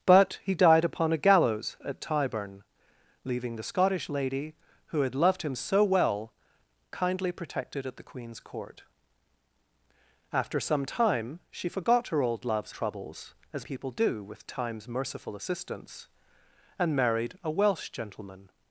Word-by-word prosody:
But 190 +1 +8
he 190 -1 0
died 160 -2 +8
upon 165 -1 +1
a 160 - +3
gallows 150 - +4
at 140 - -6
Tyburn, 110 -10 -2 0.6
leaving 125 -2 -3
the 110 - -7
Scottish 185 - +1
lady, 140 +2 -3 0.3
who 155 - 0
had 130 -1 -1
loved 180 +6 +4
him 145 -4 -3
so 195 - +3
well, 115 - +2 0.6
kindly 185 0 -1
protected 140 -5 -6
at 130 -1 -7
the - - -14
Queen's 115 -3 -11
Court. - - -11 1.5
After - - 0
some 145 -3 0
time 160 - 0
she 175 - -5
forgot 235 +7 +2
her 155 -3 +1
old 120 -1 -1
loves 110 -3 -2
troubles, - - -7 0.2
as - - -6
people 135 -1 -7
do 215 - 0
with 105 +2 -14
Time's 115 -3 -5
merciful 125 -3 -5
assistance, 180 - -7 0.7
and 165 -5 +1
married 120 +5 +1
a 155 - -2
Welsh 200 +2 +2
gentleman. 100 -3 -10
140 Hz, 145 wpm, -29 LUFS, 115-180 Hz, 1.5 s, But